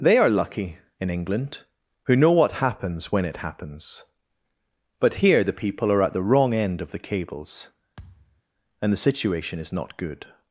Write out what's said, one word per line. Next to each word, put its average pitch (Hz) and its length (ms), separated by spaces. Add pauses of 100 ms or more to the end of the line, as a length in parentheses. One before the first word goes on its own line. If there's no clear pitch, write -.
They 180 160
are 180 140
lucky 92 480 (200)
in 92 120
England 95 480 (460)
who 127 100
know 151 160
what 165 220
happens 95 580
when 98 120
it 85 220
happens, 78 600 (960)
but - 260
here 151 180
the 92 100
people 104 380
are 101 100
at 95 120
the 92 100
wrong 123 320
end 95 260
of 80 80
the - 80
cables, 85 720 (1120)
and 104 120
the 98 120
situation 90 540
is 80 140
not - 240
good. 78 360 (180)